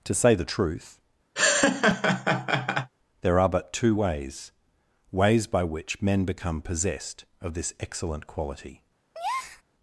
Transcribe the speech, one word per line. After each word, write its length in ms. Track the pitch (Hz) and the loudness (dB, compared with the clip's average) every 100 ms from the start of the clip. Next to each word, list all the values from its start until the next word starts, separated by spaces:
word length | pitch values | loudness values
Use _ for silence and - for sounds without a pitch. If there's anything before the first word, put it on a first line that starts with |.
To 100 | - | -2
say 180 | 107 123 | 4 6
the 120 | 104 | 6
truth, 540 | 82 - 92 - - - _ _ _ - - - 277 - 220 - - - - 143 - 143 - 143 131 _ _ _ | 2 0 0 -2 -12 -20 _ _ _ 0 0 4 2 4 2 2 0 0 0 -2 -2 -2 -2 -4 -6 _ _ _
there 160 | 95 90 | 2 4
are 100 | 92 | 4
but 240 | 90 - | 2 -4
two 220 | - 117 | 0 2
ways 600 | 104 98 76 69 - - _ _ _ _ _ _ | 2 0 -2 -6 -12 -18 _ _ _ _ _ _
ways 360 | 95 101 113 101 | 2 4 4 2
by 160 | 92 | -2
which 400 | 87 78 - - | 0 -4 -8 -2
men 220 | 98 98 | 2 2
become 360 | 92 87 87 80 | 0 -2 -4 -4
possessed 640 | - 82 95 69 - - - _ | -4 -2 -2 -4 -10 -16 -20 _
of 120 | 87 | -8
this 200 | 82 80 - | -6 -8 -8
excellent 480 | - - 85 78 - | -10 -6 -6 -6 -8
quality. 580 | - 76 67 69 67 _ _ _ 640 740 1077 1047 - _ _ | -8 -8 -8 -14 -18 _ _ _ -8 -6 -6 -8 -20 _ _